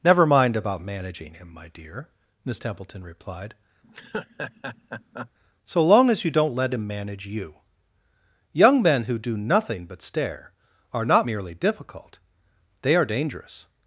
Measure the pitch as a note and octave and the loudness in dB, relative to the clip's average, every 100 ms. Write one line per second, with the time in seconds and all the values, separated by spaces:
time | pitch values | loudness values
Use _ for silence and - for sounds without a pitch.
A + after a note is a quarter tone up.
0 | F3 F3+ D#3 C#3+ B2+ A2 G2+ F#2 F#2 G2+ | 6 6 8 6 6 2 -2 -4 -6 -8
1 | F#2 F2 D#2 E2 F2 D#2+ E2 - D#2 G2 | -8 -10 -16 -16 -18 -18 -18 -18 -14 -14
2 | D#3+ _ _ _ C3+ A#2 A#2+ G2 - F#2+ | -16 _ _ _ -6 -6 -6 -8 -12 -14
3 | F2+ E2 - F2 G#2 - _ _ _ - | -14 -14 -12 -10 -12 -16 _ _ _ -20
4 | - - - - C#3+ _ C3+ A#2+ _ A2 | -10 -10 -10 -14 -14 _ -16 -16 _ -16
5 | _ A#2 B2 _ _ _ - F3 D#3+ G#3+ | _ -14 -14 _ _ _ -2 2 6 6
6 | C4 A3 D#3+ D#3 D3+ A#2+ B2+ B2 G#2 G#2 | 6 2 0 0 0 -2 -2 -2 -4 -6
7 | G2+ G2 G2 G#2+ E2+ - _ _ _ _ | -8 -10 -8 -8 -8 -14 _ _ _ _
8 | _ _ _ _ _ C#3+ A3 C#4 F#3 C3+ | _ _ _ _ _ 6 6 6 4 2
9 | A2 A#2 A#2 G#2+ G#2+ G3 - G2 F2 F#2 | 0 -4 -2 -4 0 0 0 -8 -8 -12
10 | - D#3 A#2+ D2+ - _ _ _ _ A#2+ | -6 -4 -4 -8 -16 _ _ _ _ -6
11 | A2+ F#3+ D3+ G#2+ F#2 E2+ F#3+ A3 - F2 | 2 2 2 -4 -8 -2 -2 -2 -14 -16
12 | - - _ _ _ _ _ _ B2+ E3+ | -18 -20 _ _ _ _ _ _ 2 2
13 | B2 A2 D3+ G2 - - - _ | 2 -2 -4 -8 -12 -14 -14 _